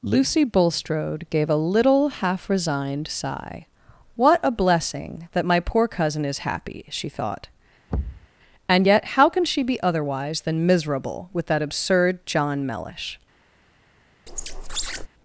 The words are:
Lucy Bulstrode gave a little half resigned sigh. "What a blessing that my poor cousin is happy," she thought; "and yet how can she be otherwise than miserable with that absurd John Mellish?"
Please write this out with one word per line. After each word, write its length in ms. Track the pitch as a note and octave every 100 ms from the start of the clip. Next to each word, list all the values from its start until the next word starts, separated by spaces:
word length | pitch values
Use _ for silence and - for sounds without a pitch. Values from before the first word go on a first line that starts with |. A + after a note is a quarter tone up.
Lucy 400 | G3+ A#3+ C4+ D#4+
Bulstrode 840 | C#4 G3 E3+ - - D#3 D#3 D3+ D#3+
gave 180 | D#3 D3+
a 80 |
little 540 | D3+ D#3+ G#3 B3+ C#4 D4
half 400 | - F#3 F#3 -
resigned 580 | G3 E3 C#3 C#3 C#3 D#3
sigh. 600 | - C#3 C#3 - - E3 _ - - -
"What 240 | - C4 E4+
a 80 | C4+
blessing 760 | A3+ F#3 E3+ - - - E3 E3+
that 120 | F3+
my 160 | E3+ F3
poor 300 | - A3+ A3+
cousin 340 | - D#3 D3+
is 160 | C#3+ C#3
happy," 460 | - - - - -
she 200 | - C#3
thought; 400 | - A2 - - _ _ _ _ - - - - _ _ _ -
"and 160 | F#3
yet 220 | F#3+ G#3 -
how 140 | - D4+
can 160 | F#4
she 180 | E4+ -
be 180 | B3 B3+
otherwise 600 | F3+ E3 D3 C3+ C#3+ D#3+
than 260 | - D#3+ E3+
miserable 640 | F3+ D3 C#3 C3 C2+ F3
with 140 | F3 -
that 160 | D3+
absurd 640 | D3+ - - F#3 F3+ F3+ -
John 400 | D#3 D3 C#3+ C3+
Mellish?" 540 | G#2 - - - - _ _ _ _ _ _ _ _ _ _ - - - - - - - - - _